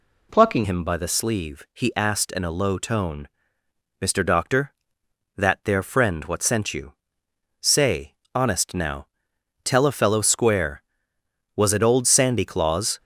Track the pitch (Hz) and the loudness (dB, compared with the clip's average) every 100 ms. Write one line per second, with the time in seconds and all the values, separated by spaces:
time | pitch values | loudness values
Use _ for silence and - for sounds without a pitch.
0 | _ _ _ - 220 127 101 90 82 85 | _ _ _ 4 4 4 0 -2 -2 -4
1 | 85 - 113 107 78 71 - - 123 - | -2 -4 -2 -4 -4 -12 -20 -4 -2 0
2 | 107 101 - 92 87 85 98 92 - - | -2 -2 -4 -4 -4 -2 -2 -2 -4 -4
3 | 90 73 73 _ _ _ _ _ _ _ | -4 -6 -14 _ _ _ _ _ _ _
4 | 95 - 90 87 - 131 139 _ _ _ | -4 -2 2 0 2 -2 -2 _ _ _
5 | _ _ _ - 95 - - 98 - 135 | _ _ _ 0 0 0 0 -2 0 0
6 | 117 80 71 85 - 117 101 73 67 _ | 0 -2 -6 -4 -2 -2 -4 -8 -12 _
7 | _ _ _ _ _ _ - - 135 80 | _ _ _ _ _ _ 0 2 2 0
8 | 71 _ _ 123 127 87 - 92 78 69 | -6 _ _ -2 0 0 -2 -4 -4 -6
9 | - _ _ _ _ _ - 127 143 - | -12 _ _ _ _ _ 0 2 2 2
10 | 110 107 104 - 117 101 78 73 _ _ | 0 2 0 2 2 2 -2 -6 _ _
11 | _ _ _ _ _ - 104 104 113 127 | _ _ _ _ _ -2 0 4 4 4
12 | 123 - 127 120 - - 80 82 113 - | 4 4 4 0 -2 -2 0 0 -4 -8